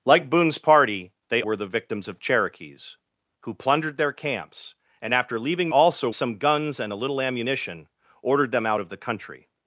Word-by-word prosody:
Like 130 - +5
Boone's 165 -2 +4
party, 105 - +4 0.2
they 115 +1 +2
were 110 -1 -2
the 105 0 -6
victims 105 -1 -5
of - - -12
Cherokees, 70 -2 -2 0.4
who - - -10
plundered 150 +2 0
their 145 -2 +1
camps, 135 - -7 0.3
and - - -5
after 125 -2 +1
leaving 175 +6 -1
also 165 -6 +4
some 115 0 -4
guns 150 -1 +1
and 105 - -5
a 100 - -6
little 135 +4 -3
ammunition, 125 - -3 0.3
ordered 135 0 +2
them 120 -3 0
out 105 -1 +1
of 100 - -7
the - - -13
country. - - -9
125 Hz, 180 wpm, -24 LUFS, 110-145 Hz, 0.4 s, Like